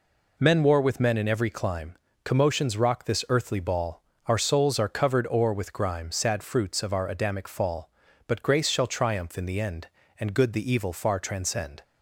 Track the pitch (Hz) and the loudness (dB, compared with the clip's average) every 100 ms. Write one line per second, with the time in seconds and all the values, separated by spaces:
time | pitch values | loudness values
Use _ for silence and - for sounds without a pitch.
0 | _ _ _ _ 139 165 143 147 135 - | _ _ _ _ 4 6 6 6 4 2
1 | 120 113 107 110 117 - 101 85 85 - | 2 2 0 0 -2 -2 -4 -4 -8 -16
2 | _ _ - 127 147 - 139 104 120 123 | _ _ 0 2 2 2 -2 0 0 0
3 | - 110 - 123 - 104 87 87 85 - | -2 -4 0 0 0 -4 -2 -2 -4 -8
4 | _ _ - 113 - 143 143 117 104 - | _ _ 0 0 2 2 2 2 -2 0
5 | 143 127 117 120 117 101 98 - 98 85 | 2 2 0 0 2 0 -6 -2 -2 -2
6 | 82 - 113 104 - 123 98 - 104 95 | -6 -2 0 -2 -2 -2 0 -4 -2 -2
7 | 92 90 104 98 - - 95 82 - _ | -2 -2 -2 -4 -10 -4 -4 -4 -12 _
8 | _ _ - 120 - 147 147 - 127 - | _ _ -6 -2 2 2 2 0 -2 0
9 | 120 101 87 - 90 95 107 82 - _ | 0 0 -4 -6 -4 -2 -4 -6 -12 _
10 | _ _ 107 98 127 107 107 123 98 85 | _ _ -2 2 2 0 0 0 -2 -2
11 | 110 98 - 98 92 110 78 73 _ _ | -2 -2 -4 -4 -4 -4 -8 -12 _ _